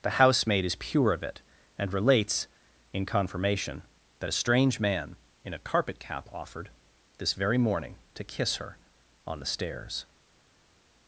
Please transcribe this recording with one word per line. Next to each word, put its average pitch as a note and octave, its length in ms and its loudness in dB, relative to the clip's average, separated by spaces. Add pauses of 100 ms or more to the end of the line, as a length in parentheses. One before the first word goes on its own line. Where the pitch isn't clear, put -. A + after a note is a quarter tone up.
The G#2 80 0
housemaid A2 540 6
is F2 100 -2
pure B2 380 2
of E2 100 -4
it; - 180 -8 (360)
and G2 160 -2
relates, G#2+ 540 2 (460)
in F#2+ 120 -2
confirmation, F#2+ 800 -2 (360)
that F2 100 -4
a - 60 -4
strange B2 460 2
man, G2 380 -2 (280)
in F#2+ 80 -8
a D#2 60 -8
carpet - 400 -2
cap, C#2 340 -10
offered, - 380 -10 (480)
this - 140 -4
very G2+ 260 2
morning, F2+ 380 0 (180)
to - 100 -10
kiss - 320 -4
her - 220 -12 (480)
on D#2+ 120 -6
the C2+ 60 -12
stairs. - 600 -6 (1000)